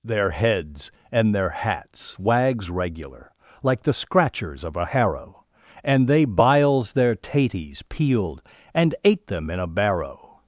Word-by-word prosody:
Their 105 -4 0
heads 75 -8 -2 0.2
and 110 -2 +3
their 95 -2 0
hats - - -6
wags 115 -1 +1
regular, 85 -6 -7 0.3
like - - 0
the - - +2
scratchers 70 -3 -1
of - - -8
a - - -2
harrow, - - -2 0.4
And 135 -2 +3
they 150 +2 +5
biles 135 +1 +4
their 120 -3 +3
taties 95 - -3
peeled, 120 - -1 0.3
and 165 -1 +3
ate 205 0 +4
them 80 -2 -6
in 90 - -5
a 90 - -3
barrow. 100 +2 -2
105 Hz, 145 wpm, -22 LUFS, 90-130 Hz, 0.4 s, they